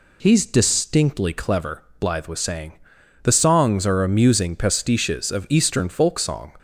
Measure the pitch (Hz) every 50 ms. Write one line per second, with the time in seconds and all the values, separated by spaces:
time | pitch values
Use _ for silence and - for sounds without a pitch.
0 | _ _ _ _ - 190 233 214 - - - 123 - - - - - - - 156
1 | 151 143 - - 98 85 80 - - - 101 90 78 76 78 - _ _ - _
2 | 101 90 85 80 76 - 82 - - - 87 80 78 78 - _ - - _ _
3 | _ _ _ _ - 120 120 - - 160 165 170 147 117 104 95 90 101 95 95
4 | 95 92 98 107 117 127 117 98 95 85 85 - 107 98 - - - - 120 110
5 | - - 80 64 - - 92 101 90 - 143 160 - - - - 90 87 - -
6 | 151 175 175 - - - 73 53 60 80 _ -